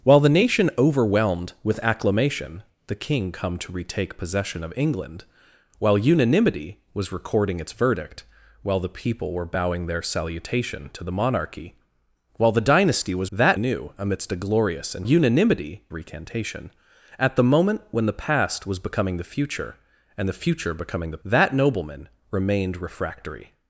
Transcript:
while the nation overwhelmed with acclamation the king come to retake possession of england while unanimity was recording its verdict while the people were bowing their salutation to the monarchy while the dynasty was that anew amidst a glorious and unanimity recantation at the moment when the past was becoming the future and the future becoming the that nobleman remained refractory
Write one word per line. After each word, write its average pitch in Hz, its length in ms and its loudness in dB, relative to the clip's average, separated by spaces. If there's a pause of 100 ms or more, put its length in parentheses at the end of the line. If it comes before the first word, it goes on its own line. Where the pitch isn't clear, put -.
while 139 160 8
the 147 100 6
nation 185 500 4
overwhelmed 107 720 2 (100)
with 107 200 0
acclamation 104 800 0 (240)
the 104 80 -6
king 104 360 -4
come 90 280 -4
to - 120 -10
retake 90 460 -6
possession 92 460 -4
of 82 120 -10
england 101 500 -4 (520)
while 104 200 4
unanimity 127 840 2 (140)
was 101 160 -4
recording 95 480 0
its 80 120 -8
verdict 117 520 -2 (400)
while 95 160 0
the 90 100 -2
people - 420 -4
were 87 140 -4
bowing 87 400 -2
their 85 160 -2
salutation 82 920 -4
to - 100 -12
the 87 80 -6
monarchy 92 640 -4 (600)
while 113 140 6
the 107 80 4
dynasty 139 540 2
was 92 180 -2
that 104 300 2
anew 101 440 -2
amidst 101 340 -4
a 98 60 -4
glorious 98 580 -2
and 90 100 -8
unanimity 131 920 2
recantation 80 760 -10 (460)
at 131 200 0
the 123 60 4
moment 170 380 4 (100)
when 113 140 0
the 104 80 0
past - 540 -2
was 95 120 -2
becoming 95 360 -2
the 85 160 -8
future 78 460 -6 (400)
and 98 100 -2
the - 140 -4
future 160 320 -2
becoming 82 380 -6
the 78 140 -12
that 131 300 2
nobleman 98 560 0 (220)
remained 95 440 0
refractory 80 760 -10 (160)